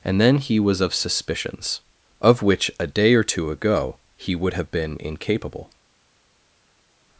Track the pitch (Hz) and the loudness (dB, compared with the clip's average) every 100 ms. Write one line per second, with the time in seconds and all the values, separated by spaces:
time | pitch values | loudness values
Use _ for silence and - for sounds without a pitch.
0 | 98 95 117 143 139 107 101 92 92 - | 0 4 4 4 2 2 2 2 0 -2
1 | - - - 80 - - - - _ _ | -4 -4 -4 -6 -6 -8 -10 -10 _ _
2 | _ _ 110 120 101 92 - - 85 104 | _ _ 4 4 2 2 -2 -4 -4 2
3 | 107 120 107 - 78 76 107 95 65 - | 4 4 2 -2 -4 -2 0 0 -2 -8
4 | _ _ - 87 92 87 78 85 78 73 | _ _ -6 -2 -2 -2 -4 -4 -4 -6
5 | 78 78 - 107 87 - - _ _ _ | -8 -8 -2 -2 -4 -12 -16 _ _ _
6 | _ _ _ _ _ _ _ _ _ _ | _ _ _ _ _ _ _ _ _ _
7 | _ | _